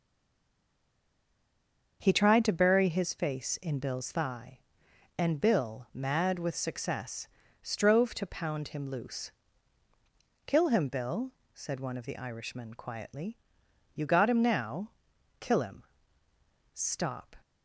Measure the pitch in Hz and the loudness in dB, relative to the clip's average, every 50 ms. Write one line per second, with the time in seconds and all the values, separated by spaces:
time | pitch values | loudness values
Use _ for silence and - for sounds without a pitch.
0 | _ _ _ _ _ _ _ _ _ _ _ _ _ _ _ _ _ _ _ _ | _ _ _ _ _ _ _ _ _ _ _ _ _ _ _ _ _ _ _ _
1 | _ _ _ _ _ _ _ _ _ _ _ _ _ _ _ _ _ _ _ _ | _ _ _ _ _ _ _ _ _ _ _ _ _ _ _ _ _ _ _ _
2 | - 196 175 - 208 208 220 240 226 - 180 160 185 180 190 196 190 185 156 185 | 2 2 4 6 6 6 6 6 6 4 4 4 6 6 6 6 4 2 2 0
3 | 180 - - - 180 147 135 135 - - - - - 170 147 135 147 135 127 127 | -2 -2 -2 -4 -2 -2 -2 -4 -6 -6 -6 -4 -4 -4 -2 -2 -2 -2 -4 -4
4 | 131 - - 175 156 131 123 117 113 127 127 _ _ _ _ _ _ _ _ _ | -6 -4 -4 -4 -2 -2 -6 -8 -12 -18 -20 _ _ _ _ _ _ _ _ _
5 | _ _ _ - 175 170 160 143 - 220 226 156 123 110 110 120 123 _ - 131 | _ _ _ 0 0 0 2 2 2 4 4 4 2 -2 -8 -12 -16 _ -8 -4
6 | 135 135 143 160 180 185 185 180 170 170 160 - - 165 - - - - 147 113 | -2 0 0 2 2 0 0 0 -2 -4 -4 -2 -6 -6 -6 -4 -4 -2 -2 -2
7 | 117 - - - - _ _ _ _ _ _ _ _ - - - 208 208 214 226 | -4 -8 -10 -12 -12 _ _ _ _ _ _ _ _ -10 -4 2 4 6 6 6
8 | 247 233 - - 196 - - - 170 156 156 151 147 - - 143 143 131 135 123 | 4 2 -2 -8 -8 -8 -8 -8 -6 -4 -4 -6 -6 -6 -6 -6 -6 -4 -6 -8
9 | 117 - - - - - _ _ _ _ _ _ _ _ _ _ _ _ _ _ | -8 -10 -10 -12 -12 -14 _ _ _ _ _ _ _ _ _ _ _ _ _ _
10 | _ _ _ _ _ _ _ _ _ - - 302 349 311 240 190 147 127 139 131 | _ _ _ _ _ _ _ _ _ 2 4 4 6 6 4 2 2 2 -2 -2
11 | 120 120 147 208 254 262 _ _ _ _ _ - - - 139 127 135 127 123 127 | -2 -2 -4 -4 -6 -8 _ _ _ _ _ -14 -8 -6 -6 -6 -4 -6 -6 -6
12 | 117 123 - - 127 123 117 113 - - - 127 120 110 113 - - - 117 113 | -8 -8 -8 -8 -8 -8 -8 -8 -10 -8 -10 -10 -10 -10 -14 -12 -10 -10 -10 -10
13 | 107 - - 139 165 214 233 _ _ _ _ _ _ _ _ _ _ _ _ - | -10 -10 -10 -8 -8 -8 -10 _ _ _ _ _ _ _ _ _ _ _ _ -6
14 | 151 139 170 170 202 226 247 233 233 240 214 139 113 107 120 170 208 - _ _ | 0 2 4 4 4 4 4 4 4 4 2 2 0 -2 -6 -6 -8 -8 _ _
15 | _ _ _ _ _ _ _ _ - - 233 170 117 98 95 - - _ _ _ | _ _ _ _ _ _ _ _ 0 2 2 2 2 -2 -8 -16 -20 _ _ _
16 | _ _ _ _ _ _ _ _ _ _ _ _ _ _ _ - - - - - | _ _ _ _ _ _ _ _ _ _ _ _ _ _ _ -8 -6 -6 -4 -4
17 | 180 139 123 - - _ - - _ _ _ _ | -4 -4 -4 -8 -14 _ -20 -20 _ _ _ _